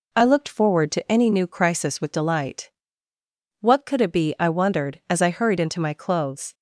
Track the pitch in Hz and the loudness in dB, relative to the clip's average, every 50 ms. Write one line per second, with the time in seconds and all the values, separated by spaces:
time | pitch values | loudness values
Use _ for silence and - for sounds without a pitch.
0 | _ _ _ 226 233 247 277 285 _ - - - 214 214 185 165 156 151 - - | _ _ _ 2 4 4 4 2 _ -8 -2 2 2 2 4 2 0 0 -2 -6
1 | - - 214 233 240 226 202 190 185 175 - - 190 170 175 - - 147 - - | -2 0 2 2 4 4 2 2 0 -2 -2 0 0 0 0 -2 -4 -4 -4 -4
2 | - 147 - 165 151 160 165 156 139 131 - - - _ _ _ _ _ _ _ | -8 -4 -2 -2 -2 0 0 -2 -4 -6 -10 -14 -18 _ _ _ _ _ _ _
3 | _ _ _ _ _ _ _ _ _ _ _ _ - 226 254 285 _ - 277 247 | _ _ _ _ _ _ _ _ _ _ _ _ 2 2 2 2 _ -4 0 0
4 | 226 175 - 175 160 156 - - 170 170 160 175 185 202 196 160 143 143 139 - | 0 0 2 0 0 0 -2 0 -2 -2 0 0 0 0 0 -2 -4 -4 -8 -10
5 | _ - 175 165 180 175 170 - 233 226 196 170 170 160 - 175 160 151 151 - | _ -4 0 0 0 0 0 0 0 0 0 0 -2 -2 -2 -4 -4 -4 -4 -8
6 | - - 180 170 151 135 135 - - - _ _ | -4 -2 -2 -2 -2 -4 -6 -10 -14 -16 _ _